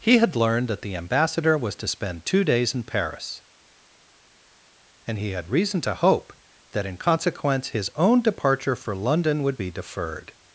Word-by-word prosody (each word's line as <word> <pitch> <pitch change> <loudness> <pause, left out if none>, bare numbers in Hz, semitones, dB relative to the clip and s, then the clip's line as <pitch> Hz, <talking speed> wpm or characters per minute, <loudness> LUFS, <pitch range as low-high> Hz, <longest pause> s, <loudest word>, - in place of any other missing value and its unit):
He 240 +2 +8
had 230 -8 +3
learned 115 +1 +2
that 110 -3 -4
the 100 -3 -6
Ambassador 160 - +2
was 115 - -3
to - - -8
spend 85 -2 -4
two 195 +1 +3
days 120 - +2
in 125 -4 -4
Paris, - - -4 1.6
and 115 -2 -5
he 105 -1 -4
had 90 -2 -7
reason 195 0 +1
to - - -2
hope - - +3 0.4
that 105 -2 -3
in 95 -2 -8
consequence 150 - 0
his 100 -4 -2
own 225 +10 +5
departure 135 - +1
for 105 - -6
London 150 - +1
would 140 -1 -1
be 95 -5 -5
deferred. - - -8
130 Hz, 170 wpm, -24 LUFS, 105-165 Hz, 1.6 s, He